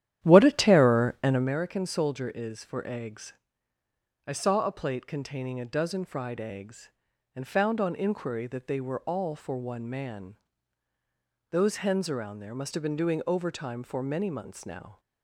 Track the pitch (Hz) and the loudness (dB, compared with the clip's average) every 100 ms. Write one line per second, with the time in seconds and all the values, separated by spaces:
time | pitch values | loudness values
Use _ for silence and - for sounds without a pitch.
0 | _ _ 165 180 277 - - 175 127 117 | _ _ 10 10 10 4 6 8 8 6
1 | 123 - 139 131 127 143 175 202 185 - | 2 0 2 2 0 -2 -4 -4 -4 -2
2 | 147 131 127 - 113 110 - 127 - 120 | -2 -2 -8 -6 -8 -10 -8 -8 -6 -8
3 | 113 107 - _ _ _ _ _ _ _ | -8 -12 -20 _ _ _ _ _ _ _
4 | _ _ - 139 202 202 208 - 151 127 | _ _ -10 -2 2 2 0 -2 -4 -4
5 | - 147 131 139 127 127 120 147 165 190 | -6 -8 -6 -6 -6 -6 -4 -2 -2 -4
6 | 180 143 123 117 110 98 101 - - _ | -6 -6 -6 -8 -8 -10 -14 -18 -20 _
7 | _ _ _ 131 131 196 208 220 190 165 | _ _ _ -14 -2 0 2 0 -2 0
8 | 196 208 139 113 120 127 - 139 127 131 | -2 -2 -4 -4 -4 -8 -4 -4 -4 -6
9 | - 180 180 151 - 127 123 120 117 131 | -4 -4 -4 -6 -6 -6 -6 -6 -6 -6
10 | 135 104 95 107 _ _ _ _ _ _ | -8 -10 -14 -18 _ _ _ _ _ _
11 | _ _ _ _ _ 165 208 - 202 190 | _ _ _ _ _ 0 0 0 0 0
12 | 165 131 104 104 101 127 139 170 151 151 | 0 -4 -6 -10 -10 -8 -6 -6 -4 -2
13 | 170 160 - 180 175 - 135 120 123 135 | 0 0 0 -2 -2 -6 -8 -8 -6 -4
14 | 135 151 202 131 78 - - 85 - - | -4 -2 -4 -6 -10 -14 -12 -12 -14 -20
15 | _ _ | _ _